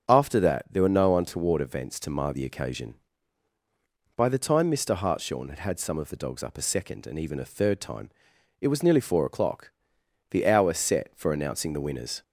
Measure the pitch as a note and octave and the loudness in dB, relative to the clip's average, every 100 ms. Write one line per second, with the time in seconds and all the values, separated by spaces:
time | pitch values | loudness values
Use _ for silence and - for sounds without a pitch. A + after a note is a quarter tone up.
0 | - C3 C#3+ A2+ F2 B1+ - G2 F#2 G2 | 6 6 6 2 4 2 -2 2 4 6
1 | F#2+ F2+ F2 F2 E2+ D#2+ C2+ C#2+ B1+ - | 6 4 0 -2 0 0 -2 -6 -8 -10
2 | - C#2+ C#2+ C2+ C2+ - C2 B1+ A#1 - | -6 -4 -4 -4 -6 -6 -6 -6 -12 -14
3 | _ _ _ _ _ _ _ _ _ _ | _ _ _ _ _ _ _ _ _ _
4 | _ - B2 C3 - D#3 E3+ D3 - F#2 | _ 0 2 2 2 2 2 0 -2 -2
5 | G2 D#2+ - B1+ C2 C#2+ G2+ F2 - D#2 | 0 -2 -4 -8 -8 -8 -6 -6 -4 -4
6 | C#2+ C#2+ C2+ B1+ B1+ - - F#2 - G#1 | -6 -8 -8 -8 -10 -6 -4 -4 -4 -14
7 | - D2+ D#2+ C#2+ - - G#2 G2+ - A1 | -10 -8 -6 -6 -10 -2 0 0 -6 -10
8 | - _ _ _ _ _ C#3 C#3+ F3 D#3 | -12 _ _ _ _ _ -2 2 4 4
9 | - F2 C#2 - E2 - - _ _ _ | 4 0 0 -2 -2 -2 -14 _ _ _
10 | _ _ _ F#2+ - G#2+ F#2 D#2+ - E2+ | _ _ _ 0 4 4 4 0 0 0
11 | - _ E2 D2 D2 - D#2+ D2 C#2+ C2+ | -2 _ -2 -2 -2 -4 -6 -4 -4 -6
12 | A#1+ - _ | -8 -12 _